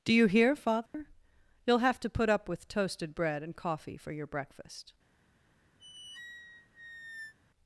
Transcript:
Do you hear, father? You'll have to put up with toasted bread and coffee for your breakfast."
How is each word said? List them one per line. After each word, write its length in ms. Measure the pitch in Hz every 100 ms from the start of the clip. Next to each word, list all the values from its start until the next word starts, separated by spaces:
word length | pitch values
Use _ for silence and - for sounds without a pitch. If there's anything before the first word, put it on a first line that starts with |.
Do 100 | -
you 120 | 226
hear, 300 | 220 214 233
father? 560 | 294 - 220 233 302 294 - _ _ _ _ -
You'll 100 | 240
have 220 | 254 240
to 100 | 233
put 200 | - 220
up 200 | 208 -
with 180 | 170 -
toasted 460 | 214 190 - 160
bread 300 | 151 160 147
and 120 | 156
coffee 420 | 165 180 156 - -
for 140 | -
your 160 | 151 147
breakfast." 680 | 147 139 - - - - _ _ _ _ _ _ _ _ _ 988 1017 988 988 988 988 960 932 932 906 932 932 932 906 906 906 _ _